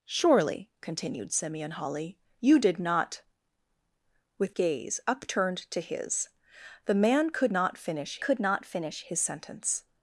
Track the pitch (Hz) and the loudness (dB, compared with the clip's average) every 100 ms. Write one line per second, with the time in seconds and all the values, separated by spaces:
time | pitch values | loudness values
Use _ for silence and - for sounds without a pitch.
0 | - - 349 247 156 - - _ - 165 | -6 2 6 6 4 -2 -10 _ -8 -6
1 | 160 151 95 - 160 156 156 165 147 147 | -6 -6 -4 -4 -4 -6 -8 -6 -6 -6
2 | 165 - _ _ 247 302 202 170 170 170 | -8 -12 _ _ 6 8 6 2 0 2
3 | - - _ _ _ _ _ _ _ _ | 0 -6 _ _ _ _ _ _ _ _
4 | _ _ _ _ 190 - 175 135 - - | _ _ _ _ -4 2 2 0 -4 -4
5 | - 262 - - 185 180 - 180 - - | -4 -4 -2 0 0 -2 -6 -8 -6 -8
6 | - - - _ _ - - - - 202 | -4 -6 -6 _ _ -20 -20 -10 0 4
7 | 214 269 320 - 254 185 185 - - 156 | 4 4 2 2 2 2 -2 -4 -6 -6
8 | 143 - - 254 196 196 - 185 151 - | -6 -6 -2 0 2 0 -4 -6 -6 -8
9 | - 170 - 151 - - - - _ _ | -6 -4 -2 -6 -10 -8 -6 -6 _ _